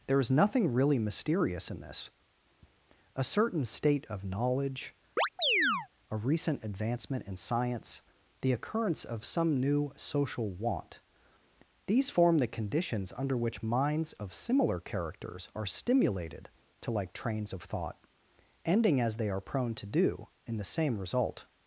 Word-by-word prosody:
There 135 +1 +4
is 130 -2 +2
nothing 195 - +4
really 135 +2 +4
mysterious 110 - +1
in - - -8
this. - - -5 1.1
A 135 - 0
certain 180 - +2
state 145 +5 +2
of 105 -3 -7
knowledge, 125 +7 -2 1.2
a - - -3
recent 140 +3 0
advancement 110 +4 -3
in 95 - -7
science, 120 +5 +1 0.4
the 130 - +2
occurrence 205 - 0
of 115 -1 -6
some 165 -5 +2
new 145 +1 +1
social 135 -8 0
want, 110 +6 -5 0.9
these 265 +7 +5
form 170 - +5
the 125 - +2
conditions 110 - -2
under 135 -1 -1
which 115 -3 -3
minds 145 +7 +1
of 100 -3 -10
similar 265 +4 +2
characters - - -7
are - - -5
stimulated 100 - +1 0.3
to - - -4
like 100 -4 -3
trains 110 -3 -3
of 95 - -8
thought, - - -6 0.7
ending 180 - +4
as 115 -2 +1
they 110 -2 -2
are 95 0 -2
prone 120 +3 -3
to 100 - -7
do 100 - 0 0.2
in 115 -1 -5
the 100 - -5
same 150 -6 +2
result. 100 +6 -2
125 Hz, 145 wpm, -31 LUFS, 110-150 Hz, 1.2 s, these